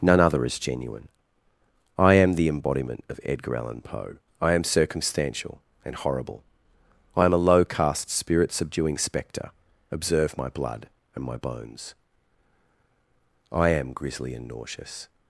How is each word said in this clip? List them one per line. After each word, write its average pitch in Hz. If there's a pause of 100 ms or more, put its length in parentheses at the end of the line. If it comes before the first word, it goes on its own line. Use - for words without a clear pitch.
"None 90
other 78
is 62
genuine. 62 (880)
I 95
am 92
the 82
embodiment 69
of -
Edgar 65
Allan 58
Poe. 50 (260)
I 85
am 85
circumstantial - (240)
and -
horrible. 65 (720)
I 90
am 90
a 87
low 87
caste -
spirit -
subduing 78
spectre. - (400)
Observe 78
my 65
blood 60 (260)
and 65
my 60
bones. 58 (1600)
I 85
am 67
grisly 64
and 60
nauseous. - (220)